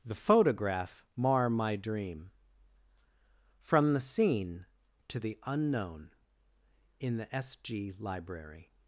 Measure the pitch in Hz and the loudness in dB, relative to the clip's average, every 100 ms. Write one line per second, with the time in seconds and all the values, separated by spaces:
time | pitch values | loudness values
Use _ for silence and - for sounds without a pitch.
0 | 113 110 - 226 175 104 104 92 90 - | -8 -4 6 6 6 4 0 0 -4 -10
1 | _ - 127 131 123 113 110 104 107 107 | _ 0 2 4 2 2 0 -2 -4 -4
2 | 95 80 85 _ _ _ _ _ _ _ | -6 -8 -14 _ _ _ _ _ _ _
3 | _ _ _ _ _ _ - 160 147 139 | _ _ _ _ _ _ 2 4 6 2
4 | 131 - 214 113 90 87 92 _ _ _ | 0 2 2 2 -2 -10 -14 _ _ _
5 | - 120 110 107 - 143 151 127 92 80 | -10 -6 -6 -6 -6 -2 0 0 -4 -10
6 | 76 _ _ _ _ _ _ _ _ _ | -16 _ _ _ _ _ _ _ _ _
7 | 131 113 107 131 131 - - 110 101 95 | -4 -4 -4 -8 -8 -12 -8 -6 -6 -8
8 | 104 92 85 85 78 80 82 _ | -8 -8 -8 -12 -12 -18 -20 _